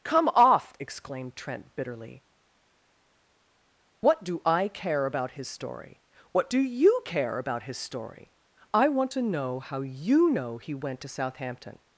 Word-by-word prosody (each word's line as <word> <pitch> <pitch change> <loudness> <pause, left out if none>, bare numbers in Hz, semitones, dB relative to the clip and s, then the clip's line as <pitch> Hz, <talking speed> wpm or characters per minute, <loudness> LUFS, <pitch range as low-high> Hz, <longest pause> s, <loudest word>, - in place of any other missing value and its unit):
"Come 320 +1 +4
off!" 250 -6 +7
exclaimed 130 -2 -10
Trent - - -11
bitterly. 120 -5 -10 1.8
"What 285 -4 +4
do 175 -2 -5
I 165 +4 +3
care 160 -9 -2
about 130 -1 -3
his 135 -4 -10
story? - - -11 0.3
What - - +1
do 255 - +2
you 300 - +4
care - - -2
about - - -5
his - - -9
story? - - -9 0.4
I 275 - +6
want 265 -2 0
to 265 -2 -2
know 140 - -2
how 135 0 -7
you 200 - +3
know 120 - -2
he 145 +5 -9
went 135 -2 -7
to 140 - -11
Southampton." 130 -2 -7
150 Hz, 150 wpm, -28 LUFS, -, 1.8 s, off